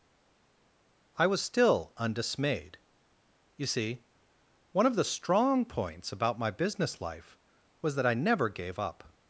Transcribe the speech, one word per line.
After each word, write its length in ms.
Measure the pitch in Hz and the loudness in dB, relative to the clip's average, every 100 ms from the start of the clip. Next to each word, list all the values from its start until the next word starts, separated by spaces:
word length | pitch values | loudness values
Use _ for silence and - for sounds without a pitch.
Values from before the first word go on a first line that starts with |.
| _ _ _ _ _ _ _ _ _ _ _ - | _ _ _ _ _ _ _ _ _ _ _ 0
I 100 | 175 | 2
was 140 | 196 | 2
still 520 | - - 240 110 80 - | -2 4 6 4 0 -4
undismayed. 800 | 113 110 - - 143 101 78 - _ _ _ _ _ _ _ - | -2 -2 -4 -2 -2 -2 -6 -20 _ _ _ _ _ _ _ -8
You 100 | 139 | -4
see, 380 | - 110 123 _ _ _ _ _ _ _ | -2 -4 -6 _ _ _ _ _ _ _
one 120 | 180 254 | 2 2
of 100 | 220 | 2
the 80 | - | -2
strong 580 | - - 190 254 262 | -4 2 2 4 2
points 480 | 233 - 92 80 - | 0 -2 -4 -6 -12
about 280 | 98 113 113 | -2 0 0
my 100 | 110 | -4
business 500 | 95 180 - - - | 0 -4 0 -4 -2
life 380 | 87 - - - _ _ _ _ | -8 -8 -16 -20 _ _ _ _
was 140 | 156 139 | -4 0
that 100 | 123 | 2
I 80 | |
never 360 | 117 185 220 113 | 2 2 2 0
gave 280 | 92 90 92 | -2 -8 -4
up. 380 | 98 - - _ | -6 -8 -20 _